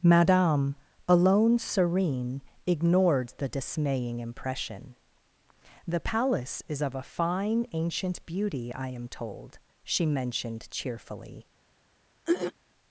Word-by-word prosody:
Madame, 170 -5 +6 0.3
alone 195 +7 +7
serene, 170 - 0 0.3
ignored 170 -7 +3
the 135 -2 -3
dismaying 135 -4 -2
impression. 130 +2 -6 0.9
"The 170 0 -1
palace 225 - -1
is 150 -1 -3
of 135 -2 -2
a 130 - -4
fine, 195 - 0
ancient 170 +3 -2
beauty, 165 - -3
I 130 0 -5
am 120 -1 -9
told," 115 -5 -10 0.2
she 170 - +1
mentioned 125 -5 -3
cheerfully. 120 -4 -8
150 Hz, 100 wpm, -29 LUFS, 130-180 Hz, 0.9 s, alone